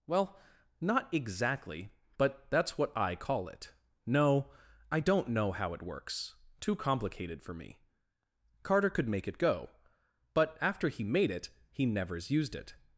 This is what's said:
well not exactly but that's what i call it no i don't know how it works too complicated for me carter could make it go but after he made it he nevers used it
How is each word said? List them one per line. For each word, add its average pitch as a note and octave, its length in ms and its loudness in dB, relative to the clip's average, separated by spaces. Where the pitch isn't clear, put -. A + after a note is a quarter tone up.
well F#3 300 0
not A3+ 340 0
exactly G#2+ 760 -2
but - 320 2
that's E3+ 280 0
what - 200 0
i F#2 180 0
call G2+ 320 -2
it - 260 -16
no C#3 440 4
i D#3 80 2
don't F3+ 320 2
know G#2+ 220 2
how F2 220 -2
it - 80 -8
works - 560 -10
too G#3 160 0
complicated G#2 680 -2
for F2+ 100 -10
me D#2 280 -14
carter G3 260 4
could D3 180 0
make G2+ 200 -2
it G2 100 -8
go C3+ 320 0
but D#3 280 2
after E3 280 0
he - 140 -4
made C3 280 2
it F2 180 -8
he C3+ 140 0
nevers F#2+ 460 -2
used C#3+ 240 0
it - 200 -12